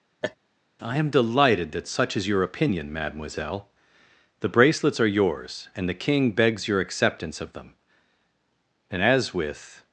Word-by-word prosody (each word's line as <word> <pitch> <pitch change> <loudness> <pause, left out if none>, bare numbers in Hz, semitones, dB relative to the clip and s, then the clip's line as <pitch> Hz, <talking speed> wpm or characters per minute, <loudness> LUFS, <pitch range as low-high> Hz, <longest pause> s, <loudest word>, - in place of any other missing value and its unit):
"I 115 +5 -5
am 155 -2 0
delighted 115 - +3
that - - -7
such - - -1
is 95 - -2
your 100 -3 +1
opinion, 90 - -2
mademoiselle; 75 +6 -7 0.7
the - - -2
bracelets 145 +2 +4
are 110 - +5
yours, 100 0 -1
and 90 -1 -4
the 90 - -2
king 135 +4 +1
begs 115 -2 +1
your 100 -2 +2
acceptance 90 -1 -2
of - - -10
them." - - -17 1.1
And - - -4
as, 125 -4 +3
with 75 -5 -7
105 Hz, 145 wpm, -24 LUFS, 90-130 Hz, 1.1 s, are